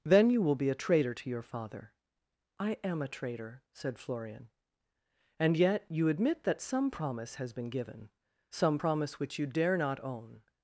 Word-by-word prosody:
"Then 200 +8 +9
you 245 -2 +5
will 150 -6 +4
be 135 0 +1
a 135 - +1
traitor 150 -8 +3
to 125 - -9
your 120 -1 -4
father." 115 -2 -10 0.7
"I 210 +2 -1
am 175 -5 -2
a 140 - -3
traitor," 120 -2 -8
said 135 -5 -6
Florian. 115 -2 -8 0.9
"And 160 +1 +4
yet 185 +4 +4
you 160 0 +1
admit 255 - +2
that - - 0
some 265 +1 0
promise 125 - -6
has 125 -4 -7
been 120 0 -7
given 110 -4 -7 0.4
some 155 -4 +2
promise 150 -1 -1
which 140 +2 -5
you 145 - 0
dare 165 +6 +2
not 140 -5 -1
own. 115 -4 -10
145 Hz, 180 wpm, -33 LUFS, 120-170 Hz, 0.9 s, Then